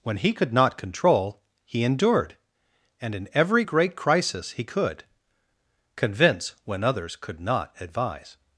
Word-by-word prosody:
When 110 -3 -4
he 195 +5 +2
could 135 - -1
not 130 +1 +4
control 100 - +1 0.2
he 120 -1 -3
endured, 135 - +2 0.6
and 115 -3 -6
in 100 0 -10
every 200 +11 +4
great 175 -3 +1
crisis 170 +3 +1
he - - -6
could" - - -3 0.9
convince 100 - +2
when 100 +1 -6
others 90 -10 -1
could - - -12
not - - -3
advise." - - -7
130 Hz, 140 wpm, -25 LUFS, -, 0.9 s, not